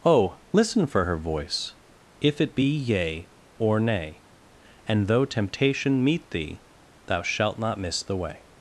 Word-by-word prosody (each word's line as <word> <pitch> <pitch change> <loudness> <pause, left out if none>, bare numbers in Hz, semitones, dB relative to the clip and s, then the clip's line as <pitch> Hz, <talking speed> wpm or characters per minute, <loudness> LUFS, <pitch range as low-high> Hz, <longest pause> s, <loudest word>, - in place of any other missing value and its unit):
Oh, 165 0 +5
listen 220 -2 +4
for 100 -9 +1
her 90 -1 -1
voice, 80 -2 -4 0.5
If 145 0 +3
it 155 - 0
be 130 +1 +3
yea 90 - -2 0.3
or 110 -1 +2
nay; 100 -9 -2 0.6
And 105 -2 +1
though 120 +4 +5
temptation 135 +3 +1
meet 160 +3 +1
thee, 80 -3 -6 0.4
Thou - - -1
shalt 105 0 0
not 110 -2 -2
miss 85 -3 -2
the 95 - -4
way. 85 -4 -7
110 Hz, 155 wpm, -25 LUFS, 90-135 Hz, 0.6 s, Oh